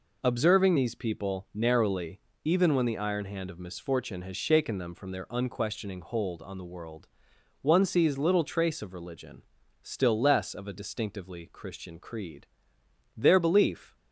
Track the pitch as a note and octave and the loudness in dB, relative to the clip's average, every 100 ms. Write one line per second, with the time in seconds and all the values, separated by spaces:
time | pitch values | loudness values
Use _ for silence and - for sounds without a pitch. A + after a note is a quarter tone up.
0 | _ _ C3 A#2+ D#3 F#3+ F#3 D#3+ B2 - | _ _ -2 2 4 6 6 4 0 -2
1 | A#2 G#2 G2+ F#2+ - G#2+ A#2 B2 G#2+ F#2+ | -4 -2 -2 -4 -6 -2 2 4 4 0
2 | E2+ F#2 _ _ D#3 F3 F3 C3+ B2 F#2+ | -4 -10 _ _ 0 2 4 4 2 0
3 | G#2 G#2 G2 G2+ F#2 F2 F2 - - C3 | -2 -2 -4 -6 -8 -8 -10 -8 -2 -2
4 | - F2+ F2+ F#2 - D#3 D3+ G2 F2 F2 | -2 -8 -6 -8 2 2 2 -6 -6 -10
5 | F#2+ F#2 - A#2+ B2+ - G#2+ - G2+ F#2 | -8 -8 -4 -2 -2 -2 -4 -4 -8 -8
6 | F2 A#2 G2 E2+ D2 F#2+ F2 F2 E2 D#2+ | -4 -2 -2 -6 -10 -10 -10 -10 -10 -14
7 | - _ _ _ _ _ C#3 F3 G3 F3 | -18 _ _ _ _ _ 2 4 4 4
8 | D#3+ C#3 D#3 F#3 D3 - E3 - G2 F2+ | 2 2 2 2 0 0 0 -2 -8 -8
9 | F2 E2 D2 C#2 _ _ _ _ - - | -10 -12 -14 -16 _ _ _ _ -16 0
10 | B2 A2 C#3 B2 - F#2 G2+ G2 G2+ - | 2 4 4 4 0 -10 -8 -10 -10 -4
11 | G#2+ G2+ F2+ F2 E2 - G2 - - D#2+ | -4 -6 -10 -12 -12 -12 -12 -10 -14 -14
12 | - A2+ F2+ C#2+ - _ _ _ _ _ | -10 -8 -8 -10 -20 _ _ _ _ _
13 | _ - C3 F#3 E3 G3 C#3 E2+ - _ | _ 2 4 6 6 4 4 0 -14 _
14 | _ | _